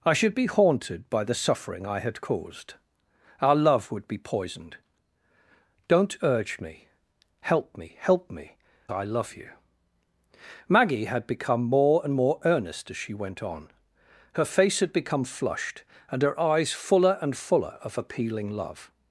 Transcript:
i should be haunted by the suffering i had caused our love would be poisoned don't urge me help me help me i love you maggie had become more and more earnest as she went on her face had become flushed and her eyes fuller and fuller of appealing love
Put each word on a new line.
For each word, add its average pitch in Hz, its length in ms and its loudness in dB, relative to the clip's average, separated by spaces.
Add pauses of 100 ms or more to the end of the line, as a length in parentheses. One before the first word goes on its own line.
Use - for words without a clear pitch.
i 165 100 4
should 208 200 2
be 254 140 0
haunted 131 640 2
by 107 120 0
the 113 120 -2
suffering - 500 -2
i 101 140 -4
had 113 220 -6
caused - 520 -8 (680)
our 139 160 4
love 151 360 4
would 101 160 -10
be 107 100 -6
poisoned 87 600 -8 (1080)
don't 190 360 4
urge 123 360 0
me 82 280 -14 (540)
help - 360 -2
me 82 220 -14
help 180 320 0
me - 260 -14 (340)
i 98 120 0
love 107 320 -4
you - 140 -18 (1200)
maggie 170 360 4
had 117 200 -4
become 123 380 -2
more 139 420 4
and 143 80 -2
more 135 320 2
earnest 165 460 -2
as - 60 -10
she - 180 -10
went 98 260 -8
on 82 300 -10 (640)
her 156 100 2
face 190 360 4
had 180 120 0
become 139 320 -2
flushed - 600 -6 (260)
and 131 100 -2
her 143 180 0
eyes 160 340 2
fuller 190 500 4
and 143 120 -2
fuller - 460 -2
of - 160 -10
appealing 113 540 -6
love 92 400 -10 (200)